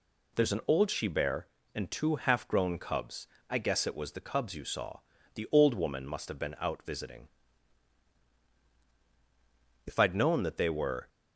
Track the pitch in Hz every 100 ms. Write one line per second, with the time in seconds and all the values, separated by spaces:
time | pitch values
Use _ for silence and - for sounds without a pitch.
0 | _ _ _ - 110 104 - 160 214 -
1 | 104 78 69 67 - _ _ 113 92 -
2 | 156 147 - 123 - 104 90 85 - 71
3 | 58 - - - _ 127 104 92 98 -
4 | 76 - - 139 120 73 67 - 55 -
5 | _ _ _ - 110 151 147 110 80 67
6 | 67 73 - 71 73 71 85 78 - 71
7 | 71 58 - _ _ _ _ _ _ _
8 | _ _ _ _ _ _ _ _ _ _
9 | _ _ _ _ _ _ _ _ - -
10 | 101 95 139 160 85 - 87 76 69 64
11 | - _ _